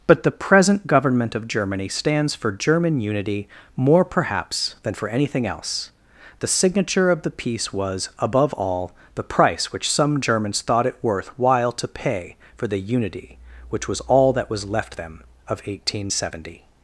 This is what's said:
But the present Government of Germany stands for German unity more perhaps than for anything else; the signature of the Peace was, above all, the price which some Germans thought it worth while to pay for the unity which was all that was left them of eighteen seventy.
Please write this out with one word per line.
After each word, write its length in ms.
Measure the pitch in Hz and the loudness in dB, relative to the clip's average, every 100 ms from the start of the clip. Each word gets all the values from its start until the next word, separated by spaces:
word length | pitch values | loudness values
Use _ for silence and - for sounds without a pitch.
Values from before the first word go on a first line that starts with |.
| - | 6
But 160 | 156 | 4
the 80 | 156 | 4
present 560 | - - 196 190 202 - | -2 4 6 6 2 4
Government 480 | 143 135 123 113 | 2 4 2 0
of 120 | 113 113 | -4 -4
Germany 400 | 113 98 98 98 | -4 -2 -4 -4
stands 480 | - 156 151 151 | -4 -2 0 -2
for 160 | - 113 | -2 -4
German 480 | 98 - 165 170 143 | -2 0 2 2 0
unity 480 | 104 104 101 101 101 - - | -2 -2 -2 -4 -6 -18 -12
more 280 | - 131 170 | 0 4 6
perhaps 720 | 180 - - 95 - - - - | 4 0 0 -4 -4 -6 -6 -6
than 100 | 110 | -6
for 120 | 95 104 | -4 -4
anything 380 | 117 143 135 | -2 0 -2
else; 460 | 110 78 - - - _ _ - - - | -4 -6 -6 -8 -8 _ _ -20 -20 -8
the 80 | - | -2
signature 640 | - 185 190 175 196 185 | 2 2 2 0 2 2
of 100 | 165 | 2
the 80 | 156 | -2
Peace 420 | - 123 113 - | -6 -6 -4 -4
was, 380 | 98 98 95 - - | -4 -4 -4 -8 -4
above 340 | 113 127 143 | 0 2 2
all, 380 | - 95 90 90 - - | 0 -4 -4 -6 -12 -12
the 100 | - | -10
price 480 | - - 143 85 - | -2 2 2 2 -6
which 200 | 98 - | -4 -2
some 280 | - 147 147 | 0 2 0
Germans 420 | 123 113 107 - | 0 0 0 -4
thought 260 | - 117 123 | 0 2 2
it 100 | - | -2
worth 340 | 120 95 - - | -2 -2 -4 0
while 340 | 127 127 120 | 2 4 2
to 140 | - - | -2 -8
pay 480 | - 147 101 87 - - - | -6 -4 -4 -8 -18 -20 -8
for 100 | 117 | -4
the 120 | 101 | -4
unity 580 | 95 123 101 90 - - - - - | -2 -2 -2 -6 -16 -20 -20 -20 -8
which 180 | 107 - | -6 -4
was 140 | 98 | -6
all 320 | - 131 135 | 4 6 6
that 160 | 127 104 | 2 -2
was 160 | 107 | -6
left 340 | 101 110 - - | -2 -4 -4 -12
them 280 | 82 80 - _ - | -14 -16 -20 _ -8
of 140 | 110 - | -8 -6
eighteen 460 | 98 - 110 98 | -8 -6 -6 -6
seventy. 560 | - 92 85 80 85 _ _ | -4 -6 -8 -14 -18 _ _